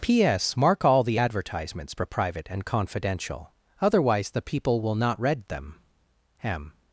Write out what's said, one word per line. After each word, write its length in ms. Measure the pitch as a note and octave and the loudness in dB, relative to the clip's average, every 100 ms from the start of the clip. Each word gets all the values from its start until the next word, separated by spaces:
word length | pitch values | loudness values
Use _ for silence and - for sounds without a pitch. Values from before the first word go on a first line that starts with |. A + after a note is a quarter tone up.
P 220 | - A#3 | 2 4
S 320 | F#3 F#2+ - | 4 2 -2
Mark 280 | - D3 G3 | 2 2 4
all 200 | D3+ C3 | 4 4
the 160 | A#2+ A2+ | 4 2
advertisements 760 | A#2+ G#2+ - E2+ D#2+ F2 D2 - | 0 -2 -4 -8 -6 -10 -10 -6
for 80 | |
"Private 440 | F2+ - F#2 E2+ - | -4 -2 -2 -4 -8
and 160 | F#2+ - | -8 -2
Confidential," 840 | A#2 G2 - G2 F#2 - C2+ - _ _ _ | -2 -2 -4 -4 -4 -6 -10 -12 _ _ _
otherwise 520 | G3+ G3+ C3 G#2 G2 | 2 4 4 2 0
the 100 | B2 | -6
people 400 | - C#3+ - A#2+ | -4 -4 0 0
will 140 | A2 G#2+ | 0 0
not 240 | A#2+ A2 | 0 0
read 280 | B2+ D3+ G2+ | -2 -2 -6
them. 320 | D2 C#2+ - _ _ _ _ _ _ | -10 -10 -18 _ _ _ _ _ _
M. 320 | A#2 E2 D2+ _ _ | -6 -6 -8 _ _